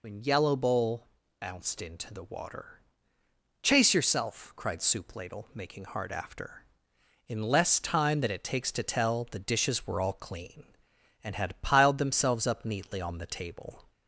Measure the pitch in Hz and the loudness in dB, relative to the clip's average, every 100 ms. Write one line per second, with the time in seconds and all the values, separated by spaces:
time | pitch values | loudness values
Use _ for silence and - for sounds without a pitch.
0 | 113 104 120 143 151 135 123 123 117 117 | -10 -6 2 4 4 4 4 4 4 -2
1 | _ _ _ _ 92 90 - - 82 82 | _ _ _ _ -10 -6 -6 -6 -10 -10
2 | - 101 90 82 80 - - - _ _ | -12 -10 -10 -10 -8 -10 -14 -20 _ _
3 | _ _ _ _ _ _ - 277 233 180 | _ _ _ _ _ _ 6 6 8 4
4 | - 135 110 - - - - 85 - 107 | 4 0 -2 -8 -20 -6 -4 -2 0 0
5 | - - 90 98 110 113 95 - 95 - | -4 -12 -10 -10 -12 -12 -10 -12 -8 -6
6 | 95 87 - - - - _ _ _ _ | -4 -6 -8 -12 -12 -12 _ _ _ _
7 | _ _ - 110 110 143 175 - - 160 | _ _ -8 -6 2 2 4 0 2 2
8 | 147 151 123 92 - 131 - - 110 - | 2 2 0 -2 -4 -4 -2 -4 -2 0
9 | 113 117 120 98 - 117 - 120 - 95 | 2 0 -4 -8 -2 0 0 -2 -2 0
10 | 95 - - 92 - - - _ _ _ | 0 -2 -10 -10 -10 -16 -20 _ _ _
11 | _ _ 110 101 92 - - 139 139 139 | _ _ -8 -4 -4 -4 4 6 6 4
12 | 139 - 135 117 123 113 113 101 98 98 | 0 2 2 2 0 -2 -2 -4 -4 -6
13 | 87 87 87 - 87 - - - - _ | -4 -6 -8 -8 -8 -8 -14 -16 -20 _